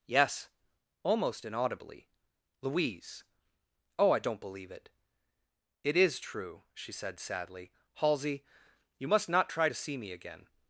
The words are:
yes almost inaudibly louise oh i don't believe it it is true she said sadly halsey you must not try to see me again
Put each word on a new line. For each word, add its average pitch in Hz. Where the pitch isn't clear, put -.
yes 131
almost 170
inaudibly 113
louise 135
oh 196
i 139
don't 107
believe 95
it -
it 151
is 175
true 92
she -
said 95
sadly 92
halsey 147
you 135
must 202
not 175
try 160
to 135
see 147
me 104
again 85